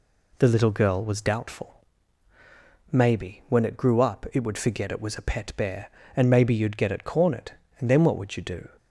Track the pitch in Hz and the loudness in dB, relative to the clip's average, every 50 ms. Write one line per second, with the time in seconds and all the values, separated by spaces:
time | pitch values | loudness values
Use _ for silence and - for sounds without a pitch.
0 | _ _ _ _ _ _ _ _ 139 123 113 110 117 110 101 - 110 98 92 92 | _ _ _ _ _ _ _ _ 2 4 4 4 2 2 2 2 2 2 2 -2
1 | 110 107 104 104 - 104 104 117 120 - - - - - _ _ _ _ _ _ | -4 -4 -6 -2 -2 -2 -2 -2 -6 -12 -14 -14 -16 -16 _ _ _ _ _ _
2 | _ _ _ _ _ _ _ _ - - - - _ _ _ _ _ _ - 127 | _ _ _ _ _ _ _ _ -20 -20 -20 -20 _ _ _ _ _ _ 2 4
3 | 120 120 117 101 95 90 98 - _ _ 123 117 113 110 - - - 127 117 113 | 4 4 2 0 -4 -12 -14 -18 _ _ 0 0 0 0 -4 0 0 2 4 4
4 | 131 120 98 - - - - 139 117 110 101 - - 123 101 - 101 98 110 - | 2 0 -2 -8 -14 -4 -4 -4 -4 -4 -6 -2 -4 -4 -4 -4 -8 -8 -8 -8
5 | 107 107 - - - - - 120 101 - - - 110 98 92 98 - - _ - | -8 -8 -10 -6 -6 -6 -6 -6 -8 -10 -6 -6 -6 -6 -6 -10 -14 -18 _ -20
6 | - - - - 127 127 123 123 123 117 120 107 107 107 107 - 110 98 98 - | -20 -6 0 2 4 6 6 6 4 4 2 0 0 -2 -2 -2 -4 -4 -4 -6
7 | - - - 156 175 180 - 107 - - - _ _ _ _ _ 123 117 127 151 | -8 -4 0 0 0 0 0 -4 -10 -18 -20 _ _ _ _ _ 0 2 4 6
8 | 165 151 101 - 98 95 - - 87 - 90 82 - - _ _ _ _ | 4 4 2 -2 -8 -10 -10 -10 -8 -10 -10 -10 -12 -18 _ _ _ _